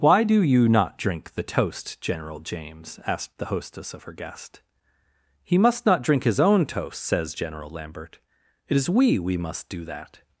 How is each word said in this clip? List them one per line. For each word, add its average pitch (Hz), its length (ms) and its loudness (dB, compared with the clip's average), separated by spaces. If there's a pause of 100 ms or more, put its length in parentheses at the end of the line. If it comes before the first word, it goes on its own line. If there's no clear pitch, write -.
"Why 175 220 6
do 214 180 4
you 127 260 6
not 113 300 4
drink - 380 -4
the - 80 -4
toast, - 580 -4
General 78 380 -6
James!" 80 640 -12
asked - 320 -6
the - 160 -6
hostess - 400 -10
of - 120 -16
her 90 80 -12
guest. - 500 -14 (800)
"He 175 160 2
must 233 260 2
not 180 160 4
drink 135 220 2
his 110 160 2
own 185 260 4
toast," - 380 -8
says 82 320 -2
General 78 340 -8
Lambert; 80 480 -12 (500)
"it 151 80 0
is 139 140 0
we 208 300 4
we 90 180 -2
must 85 320 -6
do 85 160 -8
that!" 78 380 -14 (160)